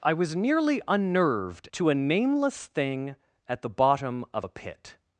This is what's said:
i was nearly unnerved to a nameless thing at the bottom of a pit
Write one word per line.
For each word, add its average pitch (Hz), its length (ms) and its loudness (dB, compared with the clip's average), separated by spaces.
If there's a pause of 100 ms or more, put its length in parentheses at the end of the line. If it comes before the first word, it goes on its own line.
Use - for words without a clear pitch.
i 156 100 2
was 160 220 -2
nearly 294 520 0
unnerved 175 840 0
to 165 180 2
a 143 40 4
nameless 247 720 0
thing 139 500 -4 (320)
at 123 140 -4
the 117 80 -4
bottom 131 540 2 (100)
of 104 120 -4
a 95 60 -10
pit - 480 -16 (220)